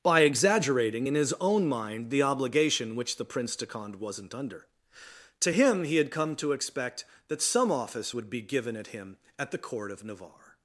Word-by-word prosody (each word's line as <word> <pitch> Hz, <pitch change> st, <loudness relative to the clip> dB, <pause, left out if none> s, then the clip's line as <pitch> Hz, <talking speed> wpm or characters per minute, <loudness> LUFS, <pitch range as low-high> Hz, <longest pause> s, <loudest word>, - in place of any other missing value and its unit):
By 165 Hz, -2 st, +7 dB
exaggerating 140 Hz, -, +4 dB
in 140 Hz, +2 st, -1 dB
his 150 Hz, -2 st, +2 dB
own 195 Hz, -1 st, +3 dB
mind 115 Hz, -3 st, -4 dB
the 140 Hz, +1 st, +4 dB
obligation 135 Hz, -3 st, +2 dB
which 120 Hz, 0 st, -3 dB
the -, -, -6 dB
Prince 120 Hz, -, -4 dB
de -, -, -5 dB
Conde 105 Hz, -3 st, -11 dB
wasn't 100 Hz, -2 st, -10 dB
under -, -, -10 dB, 0.7 s
to 175 Hz, -, +4 dB
him 240 Hz, -3 st, +5 dB
he 160 Hz, +1 st, 0 dB
had 150 Hz, -2 st, +3 dB
come 155 Hz, -1 st, -2 dB
to 145 Hz, -1 st, 0 dB
expect 130 Hz, -2 st, -4 dB, 0.2 s
that 155 Hz, 0 st, -5 dB
some 240 Hz, +9 st, +4 dB
office 120 Hz, -1 st, -4 dB
would 115 Hz, -3 st, -8 dB
be 120 Hz, -2 st, -6 dB
given 120 Hz, 0 st, -3 dB
at 105 Hz, -, -11 dB
him 95 Hz, -1 st, -14 dB, 0.2 s
at -, -, -6 dB
the -, -, -4 dB
court 100 Hz, -1 st, -8 dB
of 100 Hz, +1 st, -14 dB
Navarre. 105 Hz, -4 st, -16 dB
135 Hz, 195 wpm, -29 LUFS, 110-155 Hz, 0.7 s, By